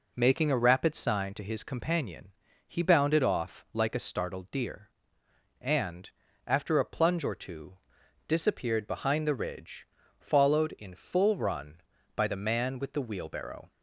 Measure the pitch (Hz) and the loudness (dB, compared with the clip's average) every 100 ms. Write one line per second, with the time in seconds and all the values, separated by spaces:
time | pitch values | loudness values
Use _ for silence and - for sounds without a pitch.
0 | _ - 123 135 156 127 120 131 160 - | _ 2 2 4 0 4 4 4 2 0
1 | - 104 98 98 98 110 - 123 - 165 | 0 0 -2 -6 -6 -6 -4 -6 -2 -2
2 | 113 69 85 _ _ _ _ - 170 156 | -4 -10 -16 _ _ _ _ -2 4 4
3 | 143 151 120 90 85 - _ 110 110 120 | 6 4 4 2 -2 -10 _ -2 0 0
4 | - - 90 92 90 131 104 - - _ | -4 -2 -4 -6 -6 -4 -4 -6 -16 _
5 | _ _ _ _ _ _ 123 147 92 87 | _ _ _ _ _ _ -2 -2 -2 -8
6 | - _ _ _ - 139 - 156 131 - | -16 _ _ _ 0 0 2 0 0 2
7 | 165 175 139 98 - 80 78 92 _ _ | 2 2 -2 -4 -8 -10 -12 -18 _ _
8 | _ _ - 165 - - 117 113 104 92 | _ _ -2 2 2 0 -2 -2 -2 -4
9 | 139 151 151 127 87 69 87 - - _ | 0 0 0 -2 -4 -6 -14 -18 -20 _
10 | _ _ - - 139 151 156 - 101 90 | _ _ 2 4 6 4 0 -6 -14 -14
11 | - 180 202 185 107 78 76 78 _ _ | -2 2 2 2 0 -2 -6 -16 _ _
12 | _ - 107 98 107 117 127 131 131 147 | _ -2 -2 0 -2 0 -2 -4 -4 -4
13 | 117 98 80 78 62 65 - _ | -4 -6 -6 -6 -8 -10 -14 _